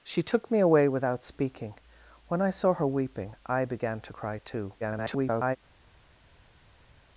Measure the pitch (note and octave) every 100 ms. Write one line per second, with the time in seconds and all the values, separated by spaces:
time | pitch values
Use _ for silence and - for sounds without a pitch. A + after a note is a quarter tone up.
0 | - - E3 A#3 - A3 F#3 D#3 C#3+ C3
1 | C3 B2 - - C3 - A2 - - -
2 | - - - F3 G3 F#3 F#3+ F3 C#3+ C#3
3 | C3 - G2 A2+ - B2+ B2+ B2 A2+ A2
4 | - - G#2+ G#2+ - A#2 G2 - A2 A2
5 | A2 C#3 C3 A2+ B2+ C3 _ _ _ -
6 | - _ _ - - - - _ - -
7 | _